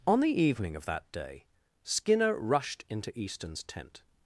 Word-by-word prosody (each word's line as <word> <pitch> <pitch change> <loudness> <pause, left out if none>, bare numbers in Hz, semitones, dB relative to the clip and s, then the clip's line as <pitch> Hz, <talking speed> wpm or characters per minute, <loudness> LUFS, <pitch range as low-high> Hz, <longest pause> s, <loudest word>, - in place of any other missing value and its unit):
On 205 +5 +7
the 305 +3 +5
evening 125 - +2
of 80 0 -11
that - - -5
day 70 - -10 0.4
Skinner 220 0 +4
rushed 140 +5 0
into 110 +1 -7
Easton's 95 -6 -7
tent. - - -13
120 Hz, 155 wpm, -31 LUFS, -, 0.4 s, On